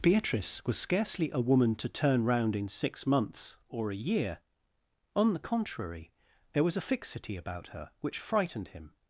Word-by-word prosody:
Beatrice 175 - +3
was - - +1
scarcely 185 -5 +1
a 140 - -1
woman 125 -2 +5
to 105 - -3
turn 135 -6 +2
round 115 -3 +2
in 100 -1 -2
six 100 0 -2
months 135 -5 0
or 110 -3 -3
a - - -5
year. 195 - -1 0.7
On 210 0 +4
the 165 - -4
contrary, 85 - -4 0.4
there 145 - +4
was 175 +2 +1
a - - -1
fixity 230 - -3
about 90 -1 -9
her - - -11
which - - -4
frightened 175 - -1
him. 80 -2 -16
125 Hz, 170 wpm, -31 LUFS, -, 0.7 s, woman